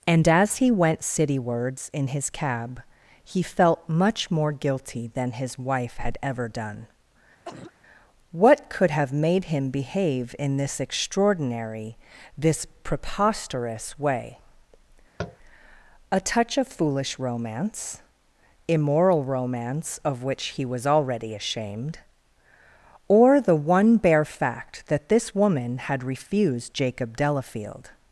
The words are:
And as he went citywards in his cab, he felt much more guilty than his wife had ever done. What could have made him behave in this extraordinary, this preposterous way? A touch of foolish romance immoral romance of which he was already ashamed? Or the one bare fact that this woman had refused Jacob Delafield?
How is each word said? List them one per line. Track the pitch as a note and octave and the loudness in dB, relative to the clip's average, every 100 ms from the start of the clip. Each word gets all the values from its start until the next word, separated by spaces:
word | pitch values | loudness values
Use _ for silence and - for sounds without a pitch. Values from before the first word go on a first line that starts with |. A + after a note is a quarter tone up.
| - | 4
And | E3 D#3+ | 4 6
as | E3 G#3 - | 6 4 2
he | B3+ | 2
went | G#3 E3 D#3 | 4 2 0
citywards | - - D3 C#3 A#2+ A#2+ B2 C3 - | -4 -2 0 0 -2 -4 -4 -6 -10
in | D3+ C3+ | -4 -4
his | C#3+ - | -4 -6
cab, | - D3 A#2 A#2 B2 - _ _ _ | -6 -4 -4 -8 -12 -18 _ _ _
he | - F#3 | -6 -4
felt | F3 - F3 E3 - | -4 4 4 4 0
much | D#3+ G3 A3+ - | 2 2 0 -4
more | E3 D3+ | -2 -2
guilty | C#3+ C#3+ C3 - A#2+ A#2 | -2 -2 -2 -6 -10 -8
than | C3 B2 | -6 -6
his | A#2 B3 - | -4 -8 -6
wife | B2+ C3 A#2+ - | -4 -4 -4 -4
had | - - | -4 -2
ever | C#3 B2 A#2 | -6 -4 -6
done. | A#2+ G#2+ G#2+ A2+ _ _ _ _ _ - - - _ _ - _ _ _ | -6 -10 -12 -18 _ _ _ _ _ -16 -16 -18 _ _ -20 _ _ _
What | E3 A3+ D4 - | 4 6 6 2
could | - F3+ | 0 2
have | D3 C#3 | 2 0
made | C#3+ D#3+ F#3 F3+ | 2 2 2 0
him | D3 C3+ | -2 -2
behave | C#3 C3 G3 F#3 B2+ A#2 - | -4 -4 -2 0 -2 -4 -4
in | C#3+ C#3 | -2 -2
this | C#3 - | -2 -4
extraordinary, | C3 - - G3 G3+ F#3 C3 A#2 A2+ A2 A2 A#2 - - - - | -6 -6 -4 2 2 2 -2 -4 -6 -8 -10 -14 -20 -20 -20 0
this | D#3 D3+ - - | 0 0 -6 -14
preposterous | - D3+ - - G#3 G#3+ - B2+ A#2+ A2 - - | -6 -4 -4 0 0 0 -6 -6 -6 -6 -10 -2
way? | C#3+ B2 A#2 A#2 - - _ _ _ _ _ _ - - - - - - _ _ _ | -2 -2 -6 -18 -20 -20 _ _ _ _ _ _ -12 -12 -20 -20 -20 -20 _ _ _
A | F#3+ | -2
touch | - A#3 A#3 - | 0 0 0 -2
of | C4 | -4
foolish | - D#3 C#3 C3+ - | -2 0 0 -4 -6
romance | B2+ A#2+ A#2 A2 G#3 - - - _ _ _ _ _ _ - | -6 -4 -6 -4 -6 -6 -12 -14 _ _ _ _ _ _ -2
immoral | D#3+ C#3+ D3 F#3 E3 | 0 2 4 4 4
romance | C3 C3 B2+ B2 A#2 C#3+ - - | 0 -2 -2 -4 -4 -6 -6 -6
of | D#3 B2+ | -4 -4
which | C3 C3 - | -4 -4 -6
he | - | -6
was | B2+ B2 C3 | -4 -2 2
already | D3+ C3 A#2 A2+ | 2 2 -4 -6
ashamed? | G#2 - - G#2+ G#2 C3+ - _ _ _ _ _ _ _ _ _ - _ | -8 -8 -6 -6 -6 -8 -10 _ _ _ _ _ _ _ _ _ -20 _
Or | G#3 B3 C#4+ | 8 8 6
the | A3+ D#3 | 4 2
one | D3 F3+ G#3+ A#3 | 4 4 6 6
bare | F3+ D#3 | 6 4
fact | D3 - C3+ - - - - | 2 -2 -2 -2 -14 -18 -4
that | D3 - | -4 2
this | A3+ - | 0 2
woman | G3 G#3 D3+ A#2+ B2+ | 2 2 2 -2 -6
had | - C3+ | -4 -4
refused | B2+ C3 - G3+ F#3+ A#2+ - | -4 -8 -2 2 2 0 -6
Jacob | - C3 - A#2+ A2+ | -2 -2 -2 -8 -2
Delafield? | D3 C#3+ - A2+ G2+ - - - _ | 0 0 -4 -10 -10 -14 -20 -20 _